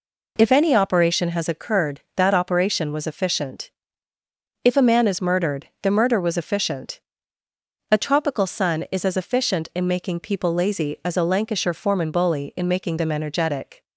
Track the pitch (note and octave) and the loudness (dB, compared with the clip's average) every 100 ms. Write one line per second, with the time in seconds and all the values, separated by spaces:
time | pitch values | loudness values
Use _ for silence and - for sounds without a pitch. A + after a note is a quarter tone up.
0 | _ _ _ - A3+ C4+ D#4+ A#3 G3 F3+ | _ _ _ 0 4 4 4 2 4 2
1 | E3+ - E3+ E3+ - D#3+ - G#3 D3+ C#3 | 2 2 -2 -2 -4 -6 -2 0 0 -4
2 | _ - F#3 G3 F3+ F3 F#3+ - D3+ D3+ | _ 0 2 2 2 0 0 0 -4 -4
3 | D3+ - F3+ - C#3 C3+ - _ _ _ | -6 -4 -4 -2 -6 -10 -16 _ _ _
4 | _ _ _ _ _ _ A#3+ C#4 B3 A#3 | _ _ _ _ _ _ 2 4 4 4
5 | A3+ F#3 F3+ F3+ E3 C#3 - _ G3 G3+ | 2 0 0 0 0 -4 -10 _ 0 2
6 | B3 A3 E3+ E3+ - G3+ - C3+ B2+ - | 2 2 0 -2 -4 -4 -4 -6 -10 -16
7 | _ _ _ _ _ _ _ _ _ G#3+ | _ _ _ _ _ _ _ _ _ -2
8 | - C#4+ D4 A#3+ F#3+ - F#3 D#3 - F#3 | 2 0 0 -2 -4 0 0 -2 -4 -2
9 | F#3+ F#3 - B3+ - E3+ D#3+ F3+ F3+ F3+ | -2 -2 -2 -2 0 -4 -4 -4 -2 -2
10 | - E3+ - G3+ F3 E3+ F#3+ G3 D3 - | -4 -8 -4 -2 0 0 0 0 -4 -4
11 | F3 F3 E3+ F#3+ A3 G3+ F3+ E3 G3+ G3 | -2 0 0 0 -2 -2 -4 -2 -2 -2
12 | D#3+ E3+ F3+ D3 C#3+ - F3+ F3+ - D#3+ | 0 0 0 0 -4 -4 -2 -2 -2 -2
13 | D#3+ D3+ D3+ D#3+ D#3+ C#3 - - _ | -2 -2 -4 -2 -2 -2 -8 -18 _